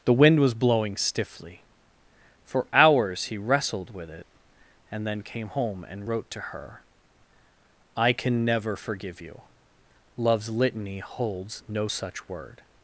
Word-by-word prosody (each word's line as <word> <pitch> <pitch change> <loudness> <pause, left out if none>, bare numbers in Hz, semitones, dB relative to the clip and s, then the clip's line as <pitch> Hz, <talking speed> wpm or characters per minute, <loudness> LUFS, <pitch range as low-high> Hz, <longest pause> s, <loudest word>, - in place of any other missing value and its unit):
The 125 - +6
wind 150 +5 +8
was 135 -4 +4
blowing 115 -4 +1
stiffly; - - -3 0.8
for - - -3
hours 120 - +6
he 110 - -7
wrestled 115 -2 -1
with 85 -4 -12
it, 80 +2 -16 0.6
and 110 0 -6
then 105 -1 -4
came 110 +1 -9
home 105 -9 -4
and 100 +4 -10
wrote 115 -1 -4
to - - -8
her: - - -12 1.1
I 115 +2 +5
can 120 -2 -1
never 110 -3 0
forgive 95 -4 -9
you; 85 -1 -16 0.8
love's 115 -2 +1
litany 110 -4 -2
holds 100 -1 -7
no 105 -1 -3
such - - -6
word. - - -12
110 Hz, 140 wpm, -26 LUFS, 100-120 Hz, 1.1 s, wind